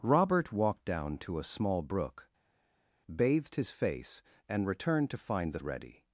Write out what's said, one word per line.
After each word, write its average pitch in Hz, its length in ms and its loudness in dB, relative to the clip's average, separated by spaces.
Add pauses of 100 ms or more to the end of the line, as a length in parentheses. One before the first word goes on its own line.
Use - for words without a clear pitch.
Robert 175 480 4
walked 104 340 0
down 76 340 -2
to 85 180 -4
a 76 60 -2
small 95 400 0
brook, 76 440 -4 (840)
bathed 131 440 2
his - 160 -2
face, - 500 -4 (260)
and 104 200 0
returned 147 420 0
to 123 80 -8
find 90 340 -2
the 80 100 -6
ready. 64 400 -8 (100)